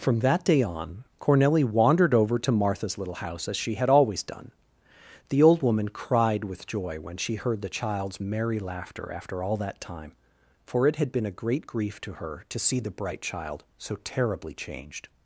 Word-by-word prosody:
From 115 -4 +2
that 135 +8 +3
day 155 -7 +5
on, 85 +1 -7 0.2
Cornelli 145 +2 +5
wandered 130 +7 +5
over 115 +1 +4
to 130 - 0
Martha's 100 -2 0
little 90 -3 -7
house 85 -2 -6
as - - -3
she 110 - -2
had 125 - -1
always 135 - +5
done. - - -13 0.8
The 140 +2 +4
old 165 +1 +8
woman 110 -5 +1
cried 110 -1 +1
with 95 -3 -9
joy 90 -7 -5
when 85 +3 -11
she 115 +4 -2
heard 115 -1 -3
the 95 - -6
child's 100 -4 -4
merry 110 +3 -2
laughter 90 -3 -8
after 90 -1 -7
all 105 +3 -1
that 100 -2 -6
time, 80 -3 -12 0.5
for 125 +3 +2
it 150 - +3
had 150 -4 -1
been 125 -5 -1
a 95 - -9
great 120 +7 -2
grief 105 -3 -5
to - - -9
her - - -10
to - - -6
see 130 - +3
the 105 -4 -6
bright 95 - -7
child - - -7
so - - -7
terribly - - -3
changed. 70 +3 -10
110 Hz, 195 wpm, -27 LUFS, 95-130 Hz, 0.8 s, old